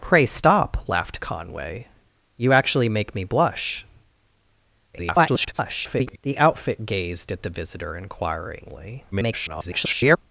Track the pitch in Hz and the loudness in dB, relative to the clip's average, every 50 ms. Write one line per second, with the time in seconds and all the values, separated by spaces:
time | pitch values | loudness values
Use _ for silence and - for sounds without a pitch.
0 | - - 185 165 131 - - - - 156 196 202 - - - - - - 92 87 | 2 4 6 6 6 6 4 6 6 6 6 6 4 0 -2 -4 -2 0 -2 -2
1 | 80 - - - - - - 82 85 85 82 80 69 80 80 113 123 - _ _ | -2 -4 -10 -10 -8 -8 -8 -8 -8 -10 -10 -10 -8 -8 -10 -12 -14 -18 _ _
2 | _ _ _ _ _ _ _ - 120 131 135 131 135 - - 139 120 113 107 107 | _ _ _ _ _ _ _ 0 4 6 6 6 6 4 2 2 2 2 2 0
3 | 104 - - 101 95 92 113 131 170 123 - - - - - - - - _ - | -2 -2 -4 -8 -4 0 2 2 2 2 0 -4 -6 -6 -6 -8 -10 -18 _ -20
4 | _ _ _ _ _ _ _ _ _ _ _ _ _ _ _ _ _ _ - - | _ _ _ _ _ _ _ _ _ _ _ _ _ _ _ _ _ _ -14 -8
5 | 87 85 82 175 156 - 127 - - - - - - - - - - - - 135 | -6 0 4 4 4 4 4 0 0 -2 -2 -4 -4 -4 -4 -8 -8 -4 -2 -2
6 | 131 127 - - _ 139 139 - 147 160 151 - - 143 113 - 110 107 104 95 | -2 -2 -4 -8 _ -4 2 4 4 4 4 2 -4 -4 -4 -4 -4 -2 -2 -2
7 | 90 87 87 85 - - 92 - - 101 90 90 82 - - - 85 78 80 87 | -2 -2 -4 -6 -4 -6 -6 -6 -6 -8 -6 -6 -8 -8 -8 -10 -10 -8 -8 -10
8 | 95 95 - - 87 82 80 82 85 82 78 - - - - 62 - 98 120 135 | -12 -14 -8 -4 -4 -4 -2 -4 -6 -10 -12 -14 -14 -16 -16 -16 -14 -14 -14 -16
9 | - - 98 98 107 117 - - - - 80 78 - 90 90 - - - - - | -12 -4 -2 0 0 0 -2 -2 -6 -6 -6 -8 -6 -4 -4 -2 -2 -2 0 2
10 | 127 135 165 - _ _ | 4 4 4 4 _ _